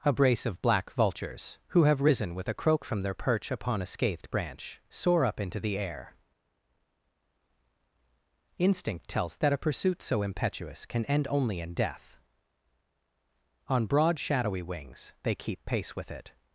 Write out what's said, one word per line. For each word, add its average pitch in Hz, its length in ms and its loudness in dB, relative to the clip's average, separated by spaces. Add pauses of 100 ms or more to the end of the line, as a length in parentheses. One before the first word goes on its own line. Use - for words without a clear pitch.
A 143 100 2
brace 127 340 4
of 98 160 -4
black 107 300 2
vultures, - 640 0 (100)
who 175 140 6
have 147 180 4
risen 120 320 2
with 90 160 -4
a - 60 -4
croak 156 280 2
from 104 180 -2
their 98 120 -2
perch - 380 -2
upon 113 320 -2
a - 20 -2
scathed - 460 -2
branch, - 580 -6
soar 175 380 2
up 107 160 -2
into 95 180 -4
the 101 180 0
air. 82 380 -6 (2500)
Instinct 175 520 0
tells 87 300 -2
that 143 140 4
a - 40 -2
pursuit 180 440 0
so 107 200 0
impetuous 98 640 -4
can 117 200 -2
end 147 220 2
only 123 300 0
in 85 160 -6
death. - 440 -4 (1500)
On 120 200 2
broad 151 340 2
shadowy 107 420 -2
wings 82 520 -8 (100)
they 113 100 2
keep - 300 -6
pace 107 320 -4
with 90 160 -8
it. - 200 -12 (220)